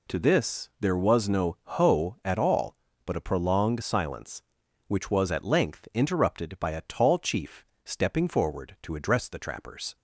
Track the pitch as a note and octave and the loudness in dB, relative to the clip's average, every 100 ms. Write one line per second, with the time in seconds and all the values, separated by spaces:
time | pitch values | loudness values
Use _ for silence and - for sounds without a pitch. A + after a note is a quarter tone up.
0 | - F2+ A2 F3 - - - _ G2+ F2+ | -4 0 4 2 0 -10 -14 _ 0 2
1 | G2 A#2 G2+ G2 F2 - - - F3 D#2+ | 4 4 4 2 0 -4 -10 2 4 4
2 | F2 A#2+ F#3+ F#2 D3+ E3+ - _ _ _ | 0 -4 -4 0 2 0 -4 _ _ _
3 | - F2 - F#2 F2 F#2+ G#2+ A#2+ - G#2+ | -8 -8 -2 0 2 2 2 0 -2 -2
4 | D#2 A#1+ A1 - _ _ _ _ _ G2+ | -2 -8 -14 -18 _ _ _ _ _ -4
5 | - G2 F#2 D#2+ G2 D#3+ E2 - - A2+ | 0 0 2 -2 0 0 0 -6 -6 -2
6 | C#3+ F3 G#2 - E2 F#2 E2 D#2+ - - | 0 2 0 0 -10 -4 -4 -4 -10 2
7 | B2 E3+ - G2+ C#2+ - _ _ - - | 4 4 0 -4 -6 -16 _ _ -16 -2
8 | F#2 D#3+ F3 C3+ D#2+ C#2 C2 - - D2+ | 0 0 0 0 0 -4 -12 -16 -8 -6
9 | D2 B2 - - - C2+ - - - - | 0 0 0 -10 -10 -10 -12 -14 -14 -12